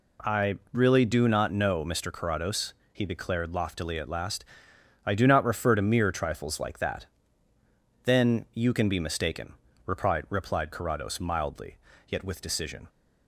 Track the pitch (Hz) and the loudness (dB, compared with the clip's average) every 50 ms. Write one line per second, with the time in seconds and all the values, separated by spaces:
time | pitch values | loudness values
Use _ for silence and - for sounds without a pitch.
0 | _ _ _ - - 107 107 104 101 101 95 - _ _ - 120 127 127 131 131 | _ _ _ -8 -4 -2 0 2 0 0 -2 -4 _ _ 0 4 4 6 6 6
1 | 127 104 117 120 120 117 110 104 107 - 90 101 104 101 92 80 76 80 80 - | 4 4 4 4 4 4 4 2 2 2 2 2 2 2 2 0 -2 -4 -4 -4
2 | - 87 - - - 85 80 78 82 92 107 - - - - _ _ _ _ - | -6 -8 -8 -6 -4 -4 -2 -2 -2 -4 -4 -4 -6 -6 -10 _ _ _ _ -8
3 | 104 85 90 - - - 92 85 85 82 85 87 85 80 - - 90 82 82 80 | -6 -6 -6 -8 -4 -4 -2 -2 -2 -4 -4 -4 -4 -4 -6 -8 -6 -4 -4 -6
4 | 73 64 82 85 87 98 - - - - - - - - - _ _ _ _ _ | -6 -6 -6 -6 -4 -6 -8 -10 -12 -16 -20 -20 -20 -20 -20 _ _ _ _ _
5 | _ - 104 101 120 135 139 135 - 117 107 - - 127 113 104 98 104 113 120 | _ -2 2 4 6 6 6 6 4 2 -2 0 2 2 4 4 2 2 2 4
6 | 107 95 87 - - 80 76 - 73 71 - - 64 62 - - - 73 53 - | 2 2 0 -2 -4 -4 -4 -6 -6 -8 -6 -6 -6 -8 -4 -4 -4 -4 -4 -8
7 | - _ _ _ _ _ _ _ _ _ _ _ _ _ _ _ _ _ _ _ | -14 _ _ _ _ _ _ _ _ _ _ _ _ _ _ _ _ _ _ _
8 | _ 123 127 127 123 120 117 110 98 _ _ 117 117 123 113 - 110 101 98 90 | _ 4 4 6 6 4 4 2 -2 _ _ 0 0 2 2 2 2 2 2 0
9 | 80 78 - - 95 82 80 - 60 - - _ _ _ _ _ _ - 92 - | -2 -4 -2 -2 -2 -2 -2 -4 -12 -14 -16 _ _ _ _ _ _ -6 -4 0
10 | - 98 85 78 - - 98 98 - - 95 82 78 78 - - 90 82 78 76 | 0 0 0 0 -2 -4 -4 -4 -2 -2 -2 -2 -2 -4 -6 -8 -4 -4 -4 -4
11 | 62 53 - - 87 85 82 82 76 71 - - 50 50 - _ _ - - - | -6 -8 -8 -6 -4 -4 -2 -2 -4 -4 -6 -10 -16 -16 -16 _ _ -20 -20 -20
12 | _ _ 98 - - 92 92 - - 87 - - 82 73 71 50 - - _ _ | _ _ -6 -6 -4 -6 -8 -8 -6 -6 -6 -6 -6 -8 -8 -14 -16 -20 _ _
13 | _ _ _ _ _ | _ _ _ _ _